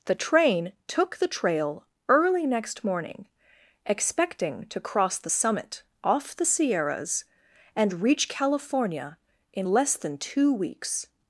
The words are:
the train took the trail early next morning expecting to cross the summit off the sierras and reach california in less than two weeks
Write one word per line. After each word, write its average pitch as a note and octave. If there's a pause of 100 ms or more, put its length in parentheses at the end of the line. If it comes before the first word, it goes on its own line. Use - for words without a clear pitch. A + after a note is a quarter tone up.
the -
train G#3 (140)
took -
the F4+
trail D#3 (240)
early E4+
next A#3
morning F3+ (580)
expecting G#3
to -
cross F#3
the -
summit - (180)
off C4
the F4
sierras E3+ (500)
and F#3
reach C#4
california B3 (340)
in F#3+
less A3+
than D3
two C#4+
weeks - (220)